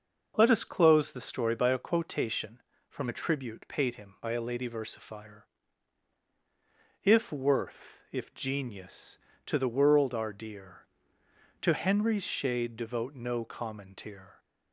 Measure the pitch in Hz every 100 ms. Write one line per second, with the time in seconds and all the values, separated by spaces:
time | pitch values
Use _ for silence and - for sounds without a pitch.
0 | _ _ _ - 233 233 - - 165 156
1 | 143 123 - - 113 113 127 127 - 170
2 | 165 - 117 - 104 120 _ _ _ -
3 | 127 - - 151 127 113 - - 131 117
4 | 101 - 117 120 117 123 123 113 107 -
5 | - 107 107 107 _ _ _ _ _ _
6 | _ _ _ _ _ _ _ _ _ _
7 | 190 220 - 143 135 131 92 - - -
8 | _ 131 - - 135 139 127 101 92 -
9 | - - _ _ - 143 127 123 143 147
10 | 135 117 110 104 110 101 95 87 _ _
11 | _ _ _ _ _ _ - 151 185 202
12 | 220 214 - - 131 123 120 113 113 120
13 | 127 143 123 120 113 - 117 107 95 95
14 | 110 98 95 - _ _ _